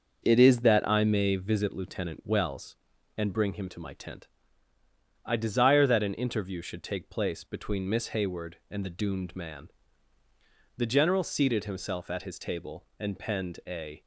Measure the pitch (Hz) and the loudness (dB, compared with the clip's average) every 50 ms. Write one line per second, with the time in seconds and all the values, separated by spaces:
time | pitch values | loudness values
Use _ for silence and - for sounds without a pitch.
0 | _ _ _ _ - 110 117 117 127 135 127 117 117 117 107 104 - - 107 107 | _ _ _ _ 4 4 8 8 8 8 8 6 6 6 6 6 4 2 2 4
1 | 107 107 107 101 101 98 98 92 92 101 110 98 104 95 - 90 92 - - - | 4 4 4 4 4 2 2 0 0 0 0 2 2 -2 -2 -4 -8 -6 -6 -6
2 | 90 85 78 - _ - 107 104 90 76 69 - - - - _ _ _ _ _ | -6 -6 -6 -8 _ 0 0 2 2 0 -4 -8 -12 -16 -20 _ _ _ _ _
3 | _ _ _ - 107 104 90 107 107 101 87 107 98 92 - 87 80 69 - _ | _ _ _ -4 -4 -2 0 0 0 0 0 -4 -8 -8 -8 -10 -12 -12 -12 _
4 | - - 65 - - _ _ _ _ _ _ _ _ _ _ _ _ _ _ _ | -12 -12 -12 -14 -16 _ _ _ _ _ _ _ _ _ _ _ _ _ _ _
5 | _ _ _ _ _ - 120 117 107 110 101 123 120 135 147 147 143 127 120 107 | _ _ _ _ _ -4 -2 -2 -2 -2 2 4 4 6 6 6 6 6 4 2
6 | 104 98 98 - 123 117 - 113 95 92 95 85 82 - - 87 - - 101 95 | 2 0 -2 -4 -4 -2 -2 -4 -4 -2 -6 -6 -6 -8 -10 -12 -8 -6 -6 -6
7 | - _ - 117 104 92 82 - - _ - 98 - - 104 98 95 95 107 117 | -6 _ -4 -2 -2 -2 -2 -4 -8 _ -10 -8 -4 -2 -2 -2 0 0 0 -2
8 | - - - 110 104 95 90 85 82 82 - _ _ _ - 104 95 95 85 - | -2 -2 -2 -2 -2 0 -2 -6 -8 -8 -12 _ _ _ -6 -6 -4 -6 -4 -2
9 | 107 101 98 95 92 90 - 92 85 80 78 71 71 - _ _ _ _ _ _ | 0 0 0 -2 -4 -4 -6 -8 -8 -8 -10 -12 -14 -18 _ _ _ _ _ _
10 | _ _ _ _ _ _ _ _ _ _ _ _ _ _ _ - 120 113 110 139 | _ _ _ _ _ _ _ _ _ _ _ _ _ _ _ -4 -4 2 2 2
11 | 151 170 190 190 170 - - - 143 131 123 107 - 104 98 95 - - 95 90 | 4 4 2 0 0 -2 0 0 2 2 2 0 -2 -4 -6 -6 -6 -6 -6 -6
12 | - - 90 92 - 98 87 - - - 90 85 - 76 78 87 _ _ _ _ | -6 -6 -8 -6 -6 -8 -10 -8 -6 -6 -6 -6 -6 -10 -12 -12 _ _ _ _
13 | 107 104 95 - - - 107 98 92 90 85 - _ 90 92 85 80 76 73 - | -6 -6 -4 -6 -4 -4 -4 -2 -4 -6 -8 -10 _ -10 -8 -8 -8 -10 -12 -14
14 | _ | _